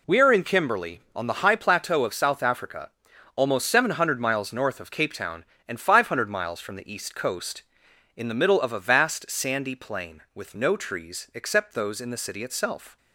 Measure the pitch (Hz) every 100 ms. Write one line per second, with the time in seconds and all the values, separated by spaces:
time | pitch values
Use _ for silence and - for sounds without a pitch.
0 | - 220 277 214 165 190 147 101 85 87
1 | _ - 117 110 190 214 - 175 - 160
2 | 113 - 143 139 123 123 - 78 73 _
3 | _ - - - 139 131 - 233 254 160
4 | 165 123 117 110 101 117 135 - - -
5 | 151 - 92 85 - _ - 120 - 214
6 | 233 143 104 98 85 85 - 98 - 104
7 | - - 139 90 - - _ _ _ _
8 | _ - 117 113 180 196 127 113 92 131
9 | 156 - - - 135 135 135 131 - 101
10 | 85 78 _ 98 98 101 139 208 - 92
11 | 82 87 - 117 - 107 - 117 104 104
12 | 123 120 - 98 123 - 202 - - _
13 | _